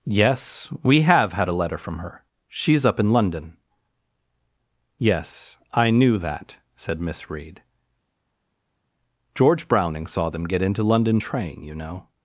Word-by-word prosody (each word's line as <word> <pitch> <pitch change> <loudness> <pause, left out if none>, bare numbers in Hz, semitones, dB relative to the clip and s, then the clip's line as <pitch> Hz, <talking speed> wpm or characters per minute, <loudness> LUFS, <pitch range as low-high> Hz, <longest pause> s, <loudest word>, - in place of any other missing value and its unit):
Yes, 105 +5 0
we 145 +2 +5
have 175 +2 +4
had 100 -2 -1
a 90 - -3
letter 85 -1 -3
from - - -10
her. - - -13 0.2
She's 150 -4 +1
up 115 - +2
in 105 +1 +2
London.' 85 -9 0 1.4
Yes, - - -3 0.2
I 115 -1 +3
knew 120 -1 +4
that,' 85 - -8 0.2
said 80 0 -7
Miss 85 -3 -8
Reed. 75 -2 -13 1.7
'George 155 +5 +3
Browning 85 -8 0
saw 80 0 -3
them 85 +1 -7
get 90 0 -2
into 100 +3 -1
London 110 0 +2
train, 105 - -6
you 75 0 -14
know.' 80 +4 -11
100 Hz, 140 wpm, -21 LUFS, 85-120 Hz, 1.7 s, we